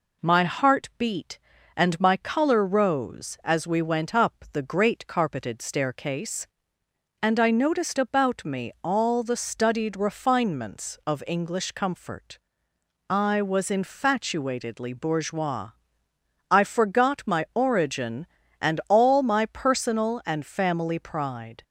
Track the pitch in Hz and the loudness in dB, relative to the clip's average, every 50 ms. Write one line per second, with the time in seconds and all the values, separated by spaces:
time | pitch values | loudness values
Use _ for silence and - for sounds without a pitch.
0 | _ _ _ _ - 165 175 175 180 160 - - - 277 269 269 - - _ _ | _ _ _ _ 2 4 4 4 4 2 0 2 4 4 4 4 0 -10 _ _
1 | 240 233 208 156 - _ - _ _ _ _ _ _ _ _ - 170 180 165 165 | -4 -2 -2 -4 -8 _ -18 _ _ _ _ _ _ _ _ 2 2 2 2 4
2 | 185 185 190 - - - - 320 302 294 240 220 202 185 185 214 208 190 160 135 | 4 4 4 2 -2 -4 0 0 2 4 4 2 2 2 2 2 4 4 2 0
3 | 117 85 - - - - - _ - - 165 160 - 170 170 165 165 160 165 160 | -2 -6 -10 -12 -12 -14 -14 _ 0 0 0 0 0 -2 -2 -2 0 0 -2 -2
4 | 156 - - 220 220 170 _ _ - - - 147 135 - - 170 214 233 - _ | -2 0 2 2 2 2 _ _ -20 -6 -6 -6 -6 -2 0 2 2 2 0 _
5 | - - - 180 165 147 - 135 - 127 113 113 - - - 147 135 131 120 - | -10 -6 -2 -2 -2 0 -2 -6 -6 -6 -8 -6 -10 -6 -2 -2 -2 -2 -4 -6
6 | - 151 135 139 226 - - - - _ _ _ _ _ _ _ _ _ _ _ | -6 -6 -6 -6 -8 -8 -10 -10 -12 _ _ _ _ _ _ _ _ _ _ _
7 | _ _ _ _ - 220 226 233 233 226 226 226 262 302 339 359 339 - - 269 | _ _ _ _ 0 2 4 4 4 4 4 2 2 2 0 -2 -4 -2 -2 -2
8 | 262 - - 269 269 254 233 - - 160 135 127 120 107 - _ - 160 190 214 | -2 0 2 2 2 2 0 -4 -6 -6 -6 -6 -6 -8 -10 _ -4 -2 0 0
9 | 226 233 240 240 233 220 240 - - - - - 226 226 220 226 220 220 196 190 | 2 2 0 0 -2 -2 -4 -4 -4 -10 -2 0 0 2 2 0 -4 -4 -4 -2
10 | 202 208 - - - 262 254 247 240 208 160 131 113 101 - - - - - _ | -2 -2 -4 -2 0 2 2 2 2 0 -2 -4 -6 -8 -10 -12 -14 -14 -14 _
11 | _ 151 151 135 - - 170 170 175 165 170 185 - - - - 202 185 170 - | _ -4 -4 -4 -4 -4 -4 -4 -2 -4 -4 -6 -6 -6 -6 -4 -4 -4 -4 -6
12 | - - 104 - _ _ - _ _ _ _ _ _ _ _ _ _ _ _ _ | -10 -12 -12 -12 _ _ -20 _ _ _ _ _ _ _ _ _ _ _ _ _
13 | _ _ 185 202 208 208 208 208 208 190 190 190 185 - 202 190 185 - - - | _ _ -2 0 0 0 0 0 0 0 0 -2 0 0 -2 -2 -2 -4 -8 -2
14 | - 269 262 240 - - - 160 135 135 127 123 117 117 110 - 123 123 127 120 | 0 0 0 0 -2 -4 -4 -4 -4 -4 -4 -4 -6 -10 -10 -8 -8 -8 -8 -4
15 | - 160 160 160 147 - 160 160 156 147 131 110 95 107 _ _ _ _ _ _ | -2 -2 0 0 -2 -4 -4 -4 -4 -2 -4 -4 -8 -10 _ _ _ _ _ _
16 | _ _ _ _ _ _ _ _ _ _ 175 196 202 - - 240 220 202 185 247 | _ _ _ _ _ _ _ _ _ _ 6 6 6 4 2 0 0 2 4 2
17 | 247 269 285 - - 220 180 160 160 _ _ 226 262 262 247 196 156 139 - - | 2 2 2 -4 -2 -2 0 0 -2 _ _ 0 0 2 2 2 0 0 -2 -4
18 | 123 117 113 123 170 _ _ _ _ _ _ _ - 151 160 156 - _ 196 220 | -4 -4 -4 -8 -10 _ _ _ _ _ _ _ -2 0 0 -2 0 _ 6 6
19 | 240 254 269 277 269 233 208 214 220 - - - - 262 262 - - 247 220 220 | 6 6 4 4 2 2 2 2 0 -2 -6 -2 0 0 0 2 0 -2 0 0
20 | 220 220 233 240 - - 156 151 139 - - - 196 180 170 170 165 165 165 165 | 0 -2 -4 -4 -4 -4 -4 -4 -6 -6 -4 0 0 0 0 0 -2 -2 -4 -6
21 | _ - - 156 143 135 123 117 113 113 117 - _ _ | _ -6 -6 -4 -4 -4 -6 -8 -12 -14 -16 -20 _ _